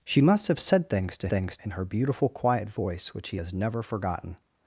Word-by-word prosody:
She -, -, +3 dB
must 205 Hz, +8 st, +6 dB
have 170 Hz, -4 st, +2 dB
said 190 Hz, -3 st, +4 dB
things 95 Hz, -4 st, -1 dB
to 95 Hz, -, -2 dB
things 95 Hz, -2 st, -1 dB
in 105 Hz, -, -6 dB
her 95 Hz, +1 st, -5 dB
beautiful 130 Hz, +7 st, 0 dB
quiet 120 Hz, -4 st, 0 dB
voice 95 Hz, -3 st, -4 dB
which -, -, -8 dB
he -, -, -5 dB
has 85 Hz, +2 st, -6 dB
never 110 Hz, +4 st, -2 dB
forgotten. 100 Hz, -7 st, -5 dB
105 Hz, 220 wpm, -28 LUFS, 95-135 Hz, -, must